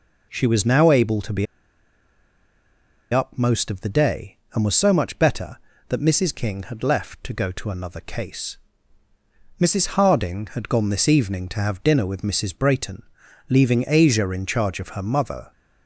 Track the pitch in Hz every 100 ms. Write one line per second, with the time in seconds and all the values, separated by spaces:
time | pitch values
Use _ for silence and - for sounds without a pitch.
0 | _ _ _ - 123 113 113 131 165 139
1 | 113 107 - 98 101 _ _ _ _ _
2 | _ _ _ _ _ _ _ _ _ _
3 | _ 127 - - 123 113 - 98 104 110
4 | 143 73 95 _ _ 123 107 - 202 180
5 | 127 - 156 - - - _ _ _ 123
6 | 151 156 185 - 117 98 92 113 127 131
7 | - - - 107 95 92 107 92 90 85
8 | - - 95 - - - _ _ _ _
9 | _ _ _ _ - - 175 202 - -
10 | 196 143 90 92 107 120 - 117 104 101
11 | - 151 98 95 90 110 104 98 151 147
12 | 95 98 104 - 104 - 139 135 - -
13 | - _ _ - - 131 131 120 131 151
14 | 160 110 95 92 95 120 104 92 92 -
15 | 98 139 - 65 - _ _ _